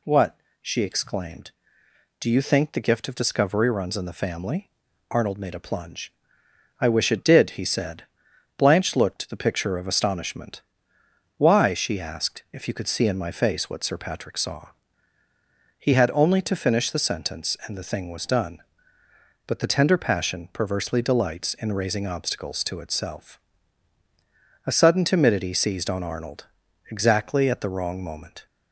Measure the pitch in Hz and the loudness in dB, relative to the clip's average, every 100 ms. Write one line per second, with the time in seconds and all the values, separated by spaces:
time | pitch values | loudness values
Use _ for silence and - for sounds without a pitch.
0 | - 147 107 _ _ _ - - 101 - | 4 4 4 _ _ _ -4 -2 -2 -4
1 | - 101 85 82 - _ _ _ _ _ | -4 -6 -6 -10 -16 _ _ _ _ _
2 | _ _ 117 120 139 139 151 131 113 117 | _ _ 0 2 4 2 2 -2 0 0
3 | - 127 117 - 98 104 123 104 90 98 | -2 -4 -4 0 0 2 0 0 -4 -6
4 | 90 - 95 85 92 170 - _ _ _ | -6 -6 -6 -4 -4 -6 -8 _ _ _
5 | _ 120 107 101 95 85 - 90 85 82 | _ -2 0 -4 -8 -10 -8 -8 -8 -14
6 | - _ _ _ _ _ _ _ 127 113 | -16 _ _ _ _ _ _ _ 2 2
7 | - 107 - 160 95 - 92 - 85 80 | 2 0 8 8 8 -2 -4 -4 -6 -10
8 | - _ _ _ _ - 139 170 - 135 | -18 _ _ _ _ 2 4 4 2 2
9 | 101 - - 104 113 - 104 90 92 - | 2 0 -14 -4 -2 -2 -4 -4 -2 0
10 | 104 90 78 - - - _ _ _ _ | 0 -2 -6 -10 -14 -18 _ _ _ _
11 | _ _ _ _ 147 202 117 90 - 101 | _ _ _ _ 6 6 4 0 -4 -4
12 | 80 80 - - _ 143 - - - - | -4 -6 -8 -8 _ -10 -8 -6 -6 0
13 | 113 95 85 - 113 82 - - - 82 | 2 2 -4 0 0 0 -6 -6 -6 -6
14 | - 80 - - - 78 80 _ _ _ | -8 -10 -10 -8 -6 -8 -14 _ _ _
15 | _ _ _ _ _ _ _ _ - 131 | _ _ _ _ _ _ _ _ 2 4
16 | 123 147 160 190 185 180 131 117 - - | 4 4 4 2 0 0 2 2 0 -4
17 | - 82 - 80 - - - 98 90 101 | -2 -4 -6 -8 -8 -8 -8 -10 -6 -6
18 | 87 85 - 127 87 78 _ _ _ _ | -6 -10 -2 -2 -2 -10 _ _ _ _
19 | _ _ _ _ - - - - 147 180 | _ _ _ _ -6 -4 -2 2 4 2
20 | - 90 - 87 85 - 101 101 - 123 | 2 -2 -2 -6 -10 -6 -2 -2 0 -2
21 | 120 123 92 82 - - 110 98 95 101 | 2 0 0 -4 -8 -6 -4 -2 -2 -4
22 | 98 85 - - 78 - - 90 73 - | -4 -6 -6 -8 -8 -6 -6 -8 -8 -6
23 | 95 76 - - _ _ _ _ _ _ | -6 -10 -16 -20 _ _ _ _ _ _
24 | _ _ _ _ _ _ - - 165 175 | _ _ _ _ _ _ -4 6 6 6
25 | 170 180 135 101 92 90 107 92 85 92 | 2 4 4 4 -2 -2 -2 -2 -4 -4
26 | 87 82 80 73 - _ _ _ - 107 | -4 -6 -8 -14 -20 _ _ _ -12 2
27 | 113 107 - 139 135 117 101 95 87 92 | 4 4 2 0 2 0 -4 -4 -4 -4
28 | 90 78 76 - - _ _ | -8 -10 -14 -20 -20 _ _